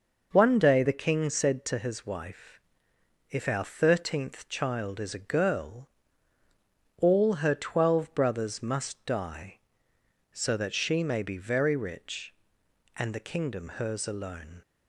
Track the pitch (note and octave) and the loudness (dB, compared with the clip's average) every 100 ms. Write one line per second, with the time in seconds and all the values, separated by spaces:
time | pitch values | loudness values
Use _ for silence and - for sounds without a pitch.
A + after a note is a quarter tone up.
0 | _ _ _ F3+ A#3 B3 D3+ C3 C3 - | _ _ _ 6 6 6 6 6 4 0
1 | - D#3 D3+ - C#3+ C3 - A#2+ B2 A2 | -2 0 0 0 0 0 -4 -4 -4 -6
2 | G#2 F#2 E2 - - - _ _ _ _ | -8 -8 -8 -14 -20 -20 _ _ _ _
3 | _ _ _ C3+ - G2+ F#2+ - D#3 E3+ | _ _ _ -4 -2 -2 -4 2 4 4
4 | - D3+ C3+ - - - C3+ A#2+ G2+ G2 | 2 -4 -4 -10 -12 -4 -2 -2 -4 -6
5 | G2+ G2 G2 D3+ F#3+ A#2+ D2+ A2+ C3 _ | -6 -8 -2 0 2 -2 -6 -14 -20 _
6 | _ _ _ _ _ _ _ _ _ _ | _ _ _ _ _ _ _ _ _ _
7 | F3 F#3+ A3 E3+ D3+ C#3+ - E3 E3 E3 | 4 6 4 2 0 0 -2 2 4 4
8 | D#3 - C3 A2+ A2 - A2+ C3+ - - | 0 0 0 0 -4 -4 -4 -4 -4 -10
9 | - A#2 F2+ D#2 F#2+ - _ _ _ _ | -4 -4 -4 -10 -16 -20 _ _ _ _
10 | _ _ _ - - A2 G2+ - - D#3+ | _ _ _ -6 -2 0 -2 -2 -2 0
11 | D#3+ A#2 G2 F#2+ G2+ B2 D3+ C#3+ G2 E2 | 0 -2 -4 -6 -2 0 2 0 -4 -8
12 | - - - _ _ _ _ _ _ - | -12 -12 -14 _ _ _ _ _ _ -6
13 | A#2 A2 - E3+ D#3 G2 E2+ - A2+ A2 | -6 -6 -6 -4 -4 -6 -10 -6 -4 -4
14 | - G2+ F#2+ F2 D#2 F2 _ _ | -6 -6 -8 -10 -14 -18 _ _